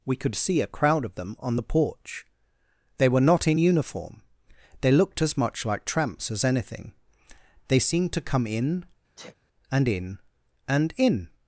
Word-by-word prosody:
We 130 - -1
could 135 +1 -4
see 175 -5 +1
a - - -3
crowd 150 -2 +1
of 95 - -11
them 95 +4 -9
on 125 -2 -3
the 120 - -2
porch. 155 +3 -3 0.7
They 130 -1 +5
were 130 +1 +3
not 165 +3 +4
in 155 +1 +4
uniform. 170 -4 0 0.6
They 130 - +4
looked 185 +3 +3
as 155 -1 0
much - - -2
like - - -4
tramps - - -2
as 110 +1 -1
anything. 130 -2 -2 0.8
They 130 - +5
seemed 175 +5 +1
to 170 - -2
come 130 -5 -2
in, 135 +12 -3 0.9
and 135 -1 +2
in, 95 -2 -4 0.5
and 150 +4 +1
in. 165 - +1
135 Hz, 165 wpm, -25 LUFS, 120-160 Hz, 0.9 s, They